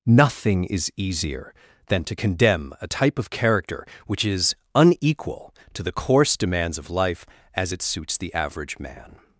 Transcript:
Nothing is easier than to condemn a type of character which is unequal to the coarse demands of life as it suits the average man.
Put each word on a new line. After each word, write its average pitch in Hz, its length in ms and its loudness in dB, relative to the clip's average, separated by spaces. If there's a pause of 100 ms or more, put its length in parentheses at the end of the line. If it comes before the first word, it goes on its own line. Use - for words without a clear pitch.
Nothing 117 600 4
is 92 320 -4
easier 82 560 -6 (340)
than 95 180 0
to 104 100 -8
condemn 90 680 0
a 87 60 -10
type 135 320 0
of 120 140 -8
character 107 560 -2 (200)
which 104 180 -4
is 95 300 -2 (200)
unequal - 800 2 (180)
to - 100 -8
the 85 100 -4
coarse - 440 2
demands 85 400 0
of 82 140 -14
life 90 340 -2 (300)
as 92 180 -2
it 90 100 -8
suits - 360 -6
the 85 160 -10
average 76 460 -6
man. - 360 -14 (240)